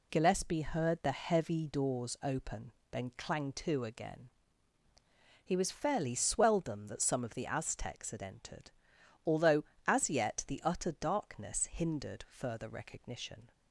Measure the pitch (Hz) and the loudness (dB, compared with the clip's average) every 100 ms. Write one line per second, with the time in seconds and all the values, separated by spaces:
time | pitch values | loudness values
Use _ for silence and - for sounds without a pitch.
0 | _ 165 160 196 - 160 147 160 165 165 | _ 6 6 4 0 -2 0 2 2 2
1 | 139 - - 165 156 165 156 143 135 127 | 0 -2 2 2 4 -2 0 0 2 0
2 | 120 - 139 131 - 107 120 _ _ 123 | -4 -4 -2 -2 -4 -10 -10 _ _ -6
3 | 123 - - 156 139 - - 143 117 113 | -6 -8 -4 -2 -2 -4 -2 0 -2 -8
4 | 107 - 123 _ _ _ _ _ _ _ | -12 -12 -18 _ _ _ _ _ _ _
5 | _ _ - - _ 185 190 - 294 262 | _ _ -20 -20 _ 2 2 0 0 2
6 | 131 - - - 220 208 - 104 104 113 | 0 0 0 6 6 6 0 -8 -8 -2
7 | - 131 120 - 117 143 - - - - | 0 2 -2 -6 -4 -4 -4 -4 -6 -6
8 | - 107 98 - - - - _ _ _ | -10 -8 -10 -10 -16 -16 -18 _ _ _
9 | - - - 156 165 151 - - - 247 | -20 -4 2 6 6 6 2 -4 2 2
10 | - 139 107 - - 143 160 175 180 147 | 2 0 0 -4 -6 -2 0 0 -4 -2
11 | 151 208 - - 127 - - - 165 156 | -2 -2 -4 -12 -8 -4 -4 -2 -2 -2
12 | 107 98 - - 131 113 113 110 - - | -6 -10 -14 -8 -6 -6 -8 -10 -12 -16
13 | - 120 - 110 117 _ _ | -12 -10 -10 -12 -20 _ _